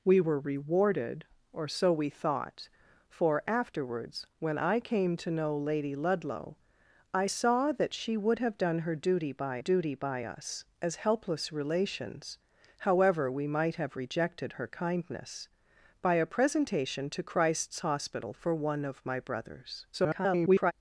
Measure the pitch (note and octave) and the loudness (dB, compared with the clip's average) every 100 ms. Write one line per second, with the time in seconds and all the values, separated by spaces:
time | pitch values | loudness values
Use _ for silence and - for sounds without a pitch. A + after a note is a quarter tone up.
0 | F#3+ F#3+ E3 D3 C#3+ C#3 C#3+ F3 G#3 F3 | 8 6 6 0 0 -4 0 2 4 2
1 | A#2 C#3+ - _ _ - D3+ - F#3 D#3+ | -2 -6 -12 _ _ -8 -6 2 4 4
2 | D3 - E3 C3+ - - - _ _ _ | 0 -2 -2 0 -4 -12 -20 _ _ _
3 | _ - E3 D3 - A#3 B3 D#3+ B2+ A#2+ | _ 0 2 2 2 -2 -2 -4 -4 -4
4 | - - - _ D#3+ D3+ D#3 A3+ A#3+ A3 | -6 -12 -14 _ -2 0 2 0 0 0
5 | F#3 E3+ - E3 D#3 D3 D3 D3+ C#3+ C#3 | 2 0 -2 -2 0 0 0 -2 -2 -2
6 | E3 F#3 D3 G#2 - D#3 _ _ _ _ | 0 0 -2 -6 -8 -16 _ _ _ _
7 | _ F#3+ G3 - A#3+ A#3+ C#4+ C4+ - - | _ 0 0 2 2 4 2 0 -2 -2
8 | - A3 G3+ A3+ A#3+ G#3 F3 E3 E3 D#3+ | -4 0 0 0 0 0 0 0 -2 -2
9 | F3+ F3+ D#3 B2 C#3 B2 A#2 F#3 D#3+ C3 | 0 0 0 -4 -4 -4 2 2 2 -2
10 | C#3 B2+ A2+ D#2+ - - - _ F3 - | -4 -4 -6 -8 -10 -12 -14 _ -6 0
11 | G#3+ A3+ - D3+ - D3+ C#3+ E3+ G3 - | 2 2 0 -4 -4 -4 0 0 0 -4
12 | A2+ C#3 - - _ _ - _ G#3 F3+ | -8 -10 -14 -16 _ _ -20 _ 2 6
13 | F#3+ E3 C3 C3+ D3 D3+ E3 D#3+ C#3+ C3 | 6 4 0 -2 -2 0 0 -2 -6 -4
14 | B2+ E3+ E3 - B2+ - A#2+ - F3 F3+ | -4 0 -2 -2 -8 -6 -8 -4 -2 -2
15 | E3 - - - - _ _ _ - _ | -4 -10 -10 -16 -16 _ _ _ -20 _
16 | F#3 E3+ D#3+ - C#4 D#4 C#4+ F3 C3 - | 2 2 2 2 2 2 0 0 -2 -4
17 | C#3 - - F3+ D#3+ D#3+ - - E3+ C#3+ | -6 -6 -2 2 2 2 -6 -4 -2 -2
18 | - A#2 G#2+ - F3 E3 D3 D3 C#3+ C3 | -4 -8 -8 -6 -2 0 0 -2 -4 -6
19 | C3 B2+ - A2+ - D#2+ - - - - | -6 -6 -4 -6 -6 -16 -16 -16 -16 0
20 | E3+ - F#3+ F3+ E3 F#3+ F3+ - | 0 2 2 4 6 6 4 0